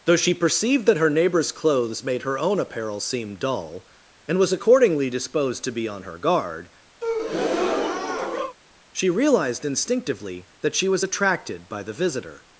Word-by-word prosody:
Though 175 - +7
she 175 +1 +4
perceived 220 - +2
that 230 - +7
her 160 0 +4
neighbor's 165 0 +3
clothes 125 -8 0
made 125 -1 -3
her 135 0 -2
own 190 +6 +1
apparel 110 -2 -5
seem 110 -2 -4
dull, 90 - -5 0.4
and 170 +5 0
was 190 -1 +4
accordingly 185 - +5
disposed 130 +1 -2
to 130 - -3
be 115 -1 -4
on 100 -3 -10
her 85 -3 -13
guard, 175 - -1 2.2
she 185 - +1
realized 185 - +2
instinctively 135 - -3
that 150 - -1
she 190 - +2
was 190 0 +2
attracted 190 - -1
by 105 -2 -8
the 110 - -9
visitor. 180 +7 -4
150 Hz, 150 wpm, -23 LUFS, 115-185 Hz, 2.2 s, Though